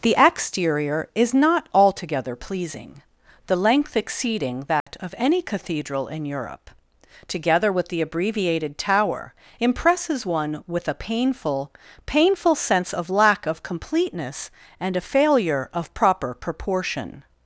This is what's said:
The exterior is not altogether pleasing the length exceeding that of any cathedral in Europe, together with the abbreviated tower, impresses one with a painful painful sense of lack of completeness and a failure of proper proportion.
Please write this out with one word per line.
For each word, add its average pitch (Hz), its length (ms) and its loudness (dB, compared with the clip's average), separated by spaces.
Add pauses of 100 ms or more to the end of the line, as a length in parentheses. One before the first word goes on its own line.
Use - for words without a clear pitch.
The 226 160 2
exterior 160 960 2
is 233 180 2
not 311 440 2
altogether 156 600 2
pleasing 165 680 -10 (420)
the 190 100 2
length 226 400 2
exceeding 165 680 -2
that 151 360 -2
of 175 180 -8
any 320 260 2
cathedral 147 640 -4
in 156 180 -6
Europe, 131 460 -8 (560)
together 175 440 2
with 180 180 0
the 165 120 -2
abbreviated 165 760 -2
tower, 196 580 0 (240)
impresses 262 680 0
one 151 400 -4
with 170 220 -4
a 147 80 -4
painful 220 760 -2 (360)
painful 330 480 4
sense - 400 0
of 170 160 -4
lack 208 340 4
of 160 160 -2
completeness 175 880 -4 (300)
and 185 180 -2
a 175 80 -2
failure 226 680 2
of - 220 -6
proper 175 400 2
proportion. - 920 -6 (220)